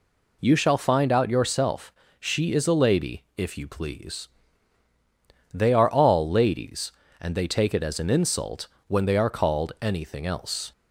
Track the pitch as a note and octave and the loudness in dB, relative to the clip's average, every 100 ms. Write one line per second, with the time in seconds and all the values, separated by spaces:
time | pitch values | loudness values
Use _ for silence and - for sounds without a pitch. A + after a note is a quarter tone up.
0 | _ _ _ _ A2+ D3+ D#3 C#3+ - C3 | _ _ _ _ 2 4 4 0 2 2
1 | C#3 B2 A#2 B2 B2 - B2+ - - _ | 2 2 2 0 0 0 -2 -4 -12 _
2 | _ _ - - E3 D3 D#3 D#3+ B2 F#2 | _ _ -6 -4 0 0 0 2 4 2
3 | C2+ A#1+ _ - F#2 - C#2+ - D#2+ - | 0 -10 _ -6 -6 -6 -12 -8 -10 -10
4 | - - - _ _ _ _ _ _ _ | -12 -14 -14 _ _ _ _ _ _ _
5 | _ _ _ _ _ F#2 A2 A#2+ A#2 C3 | _ _ _ _ _ 0 4 4 4 6
6 | D3 F2 D#2 G2 A#2 E2 A1 - - _ | 6 4 2 2 2 0 -8 -10 -12 _
7 | _ _ F2 E2+ F2 - G#2+ F#2 D#2 D#2 | _ _ -6 -4 -2 0 0 0 -4 -4
8 | E2 D3 F3 - G1+ - - _ _ G2 | 0 0 0 -2 -6 -10 -14 _ _ 0
9 | G2 G2 A2+ - E2 D2+ D#2+ - A2 F#2 | 2 2 0 0 0 0 -4 -4 -4 -4
10 | D#2 C#2+ E2+ D2 - - - _ _ | -6 -8 -6 -6 -8 -10 -10 _ _